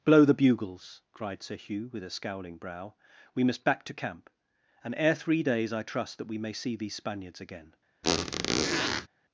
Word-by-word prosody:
"Blow 155 -1 +11
the 145 - +8
bugles!" 110 -10 +2
cried - - -8
Sir - - -8
Hugh, 110 +4 -8
with 110 -4 -8
a 90 - -10
scowling 90 -2 -7
brow. 95 +4 -11 0.4
"We 125 - +2
must 125 -2 +2
back - - +2
to - - -9
camp, - - -8 0.5
and 120 0 -6
ere 155 +1 +5
three 160 +1 +1
days 115 -5 +1
I 110 -1 -3
trust - - -5
that - - -9
we 110 -1 -6
may 110 0 -5
see 120 +3 -4
these 105 -2 -6
Spaniards 95 -5 -8
again. 80 -4 -15
110 Hz, 180 wpm, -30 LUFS, 95-125 Hz, 0.5 s, Blow